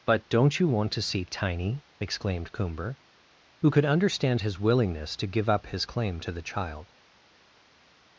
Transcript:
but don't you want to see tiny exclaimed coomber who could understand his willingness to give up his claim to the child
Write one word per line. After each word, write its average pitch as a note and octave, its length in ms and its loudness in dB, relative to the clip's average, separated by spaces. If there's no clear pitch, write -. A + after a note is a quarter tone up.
but A2+ 240 2
don't B2+ 300 4
you F#3 80 4
want G#2+ 260 2
to A2+ 80 -4
see F#2 240 -2
tiny F#2+ 580 -2
exclaimed F#2 520 -4
coomber F2+ 460 -4
who D#3 80 4
could C#3+ 160 4
understand C#3+ 560 2
his G2 180 -4
willingness G2 580 2
to G#2+ 100 -6
give G2+ 200 0
up G#2 200 2
his - 180 -6
claim G2+ 380 -4
to - 100 -6
the E2+ 100 -8
child D#2+ 520 -8